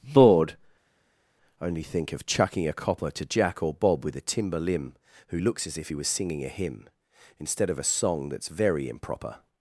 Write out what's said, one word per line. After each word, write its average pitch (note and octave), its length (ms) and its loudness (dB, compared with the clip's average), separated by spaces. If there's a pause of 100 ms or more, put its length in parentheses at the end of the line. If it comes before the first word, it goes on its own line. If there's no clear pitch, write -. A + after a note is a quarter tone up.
Bored! A#2+ 540 8 (1040)
only E2+ 220 -6
think D#2+ 320 -6
of - 120 -10
chucking F#2 420 0
a D2+ 60 -2
copper - 380 -4
To - 140 -8
Jack F#2+ 360 0
or D#2+ 120 -2
Bob D#2+ 320 2
with D2 100 -6
a C#2 60 -8
timber F#2+ 380 -4
limb, D#2+ 360 -4 (340)
Who F2 100 -4
looks F#2+ 300 -2
as D#2 100 -10
if D#2 120 -12
he D#2+ 80 -6
was C#2+ 140 -6
singing D#2+ 360 -4
a C2+ 40 -8
hymn, C2+ 400 -8 (500)
Instead F2 300 -2
of D2+ 100 -2
a C2+ 40 -8
song D#2 460 -2
that's C2 200 -10
very D#2+ 400 0
improper! - 500 -10 (220)